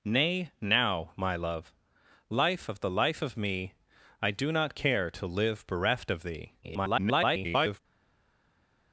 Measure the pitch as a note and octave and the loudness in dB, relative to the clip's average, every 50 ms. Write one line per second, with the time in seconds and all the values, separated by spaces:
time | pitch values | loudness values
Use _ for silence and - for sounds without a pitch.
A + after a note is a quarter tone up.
0 | _ G#2 A2+ B2+ D3 E3+ F3+ F#3 F3+ C#3+ _ _ A2 G2+ G#2+ B2 B2 G#2+ F#2+ E2 | _ 2 2 2 2 2 0 -2 -6 -8 _ _ 0 2 4 4 4 4 2 0
1 | D#2+ D#2+ - - F#2+ F#2 F2+ F2 E2+ E2+ E2 E2 D#2+ - _ _ _ _ _ _ | -2 -6 -4 -2 0 0 0 0 -2 -2 -2 -4 -8 -12 _ _ _ _ _ _
2 | _ - - _ _ _ A2 A#2+ D3 E3+ F#3 E3+ - - G2+ - - F#2+ F2+ G2 | _ -20 -20 _ _ _ 0 2 2 2 0 -2 -6 -8 -6 -4 -2 0 2 2
3 | A#2+ D3+ D#3 - D#3+ B2+ - A#2+ G#2 G2+ F#2+ F#2 F#2 F#2 - _ _ _ _ - | 2 2 0 -2 -4 -6 -4 -4 -2 -2 -2 -2 -4 -8 -10 _ _ _ _ -20
4 | - - - _ - G#2 G#2 - C3+ D3+ E3 D#3+ D#3 C#3+ - - - C#3+ B2+ G#2 | -20 -20 -8 _ -2 -2 0 0 -2 0 0 0 -2 -2 -4 -2 0 2 2 2
5 | F2+ E2+ - - G2+ F2+ F2 G2 G#2+ A2+ G#2+ - - - F#2+ F2 F2+ G#2+ B2+ B2 | 0 -2 -4 -6 -6 -2 0 2 2 2 0 -4 -6 -4 -2 2 2 2 2 0
6 | - - G2 E2+ - F2 E2 - G1+ - - _ - - - G2+ F#2+ F#2+ A2 - | -2 -4 -4 -4 -4 -8 -8 -8 -10 -14 -18 _ -14 -8 -4 -2 0 2 2 2
7 | F#2+ G#2 C3 D#3 - B2 D#3 F#3 F#2+ E2+ - C3+ D#3 G3+ G3+ - _ _ _ _ | 2 2 4 4 4 2 0 0 -2 0 0 2 0 0 -2 -6 _ _ _ _
8 | _ _ _ _ _ _ _ _ _ _ _ _ _ _ _ _ _ _ | _ _ _ _ _ _ _ _ _ _ _ _ _ _ _ _ _ _